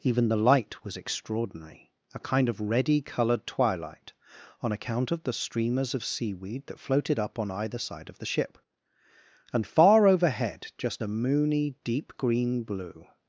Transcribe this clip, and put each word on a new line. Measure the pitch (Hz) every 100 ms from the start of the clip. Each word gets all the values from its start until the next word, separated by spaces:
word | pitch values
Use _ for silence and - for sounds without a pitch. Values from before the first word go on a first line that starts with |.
Even | 135 117 117
the |
light | 107 113 139 - -
was | 101 92
extraordinary, | - - - 110 113 82 78 - _ _ _
a | -
kind | - 135 123
of | 104
reddy | 104 117 135 147
coloured | - - 117 120
twilight, | - - 120 90 78 80 - _ _ - - _
on | 120
account | 107 - 117 127
of | 170
the | -
streamers | - - 117 113 127 135
of | 127
seaweed | - - 113 92 95 127
that | - -
floated | - 135 139 135
up | 104 -
on | 104
either | 95 110 107
side | - 78 82
of | -
the |
ship. | 107 - - - _ _ _ _ _ - _ _ _
And | 120 104
far | - 180 220 202
overhead | 185 160 110 113 - - -
just | 117 -
a | 107
moony, | 107 123 147 151 151 147 135
deep | - 120 - -
green | 123 117 123 123
blue. | 113 98 90 80 82 _